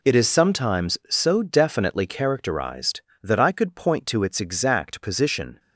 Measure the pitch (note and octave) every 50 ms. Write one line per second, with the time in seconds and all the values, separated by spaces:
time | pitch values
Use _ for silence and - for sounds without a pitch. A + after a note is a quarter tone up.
0 | _ C#3 A#2+ B2 A#2 - - E3 E3+ F#3+ G3 - C3 A2+ F#2+ F2+ F2 F2 - -
1 | _ _ - - - E3 F#3 A3 A3+ E3 - D3 D#3 D#3 - B2 G2 F2+ - F#2+
2 | G2 - - - C3+ C3+ C3+ B2+ - F#2+ D#2+ D2 C2 B1+ B1+ C2 B1 - - -
3 | _ _ _ _ - F#2+ A2 G2 B2+ E3+ F#3+ - A3+ F3+ _ - - F3+ D#3+ -
4 | - - - A2 G2 F#2+ - - G2+ E2+ F2+ F2 B2 C3+ B2+ F#2+ C#2+ - - -
5 | - G#2+ F2+ A#2 C#3 D3 - - D2 B1+ B1 _ _ _ _